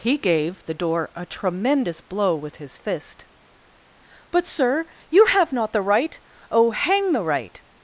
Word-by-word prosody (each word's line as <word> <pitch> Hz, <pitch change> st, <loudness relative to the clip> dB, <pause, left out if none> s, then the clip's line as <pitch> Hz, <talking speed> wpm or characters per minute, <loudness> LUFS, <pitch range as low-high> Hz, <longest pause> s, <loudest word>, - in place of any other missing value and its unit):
He 255 Hz, +6 st, +1 dB
gave 170 Hz, -, -1 dB
the 160 Hz, -, -4 dB
door 165 Hz, 0 st, -2 dB
a 175 Hz, +1 st, -9 dB
tremendous 190 Hz, -, -1 dB
blow 195 Hz, -2 st, -1 dB
with 150 Hz, 0 st, -9 dB
his 145 Hz, -4 st, -12 dB
fist. -, -, -6 dB, 1.0 s
"But, 350 Hz, 0 st, +1 dB
sir, 285 Hz, +3 st, 0 dB, 0.2 s
you 420 Hz, +6 st, +8 dB
have 385 Hz, -, +4 dB
not 225 Hz, -3 st, -2 dB
the 210 Hz, -, +2 dB
right..." 210 Hz, +11 st, +1 dB, 0.3 s
"Oh, 230 Hz, 0 st, +5 dB
hang 385 Hz, -, +1 dB
the 245 Hz, -8 st, +1 dB
right!" 145 Hz, -, -3 dB
210 Hz, 160 wpm, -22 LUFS, -, 1.0 s, you